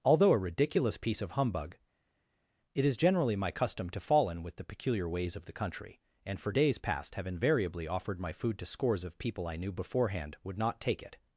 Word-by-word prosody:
Although 160 +9 +8
a - - +7
ridiculous 105 - +1
piece 110 -1 0
of 100 -4 -5
humbug, 110 - -1 1.0
it 135 - +1
is 140 -3 +4
generally 170 - +4
my 100 -3 -1
custom 90 - -1
to - - -6
fall 150 -5 +5
in 85 -1 -7
with 85 0 -10
the - - -10
peculiar 105 -4 -2
ways 90 +1 -2
of - - -11
the - - -12
country, - - -7 0.3
and 100 -1 -5
for 105 - -3
days 140 +2 +4
past - - -2
have 95 - -5
invariably 90 - +1
offered 95 +3 -4
my 90 -3 -5
food 115 +1 -3
to 90 - -7
scores 105 -2 +1
of 90 -1 -10
people 100 -7 -4
I 80 -1 -5
knew 95 +4 -5
beforehand 95 -5 -2
would 95 0 -8
not 110 +2 -1
take - - -1
it. - - -16
100 Hz, 215 wpm, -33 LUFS, 90-125 Hz, 1.0 s, Although